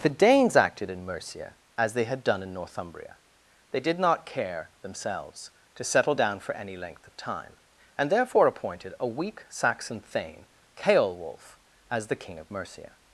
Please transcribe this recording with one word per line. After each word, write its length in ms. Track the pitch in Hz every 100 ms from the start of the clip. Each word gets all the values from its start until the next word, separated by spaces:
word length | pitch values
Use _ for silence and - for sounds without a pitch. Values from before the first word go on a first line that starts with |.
The 80 | 151
Danes 460 | 135 208 277 254
acted 340 | 143 95 - 95
in 160 | 92
Mercia 480 | 90 87 - 82 - - _ -
as 160 | 113
they 120 | 120
had 180 | 113 127
done 180 | 123 101
in 140 | 95
Northumbria. 640 | 92 85 - 87 78 - - _ _ _ _ _
They 100 | 131
did 200 | 147 170
not 260 | 180 156
care, 460 | - 135 98 85 80 _
themselves, 720 | 98 95 110 90 73 - - _ _
to 80 | -
settle 320 | - 139 147
down 240 | 139 110 98
for 160 | -
any 200 | - 101
length 300 | 92 87 -
of 100 | -
time, 380 | - - 90 - - _ _ _ -
and 100 | 143
therefore 380 | 208 247 220 151
appointed 480 | - 104 87 95 -
a 60 |
weak 380 | 127 117 196 - -
Saxon 540 | - 127 113 - 110
thane, 460 | - - 82 - - _ _
Ceolwulf, 840 | - - 190 104 90 80 - - - _ _ _
as 160 | 117 110
the 80 |
King 240 | 139 - 82
of 120 | 78
Mercia. 420 | 101 87 - 78 _ _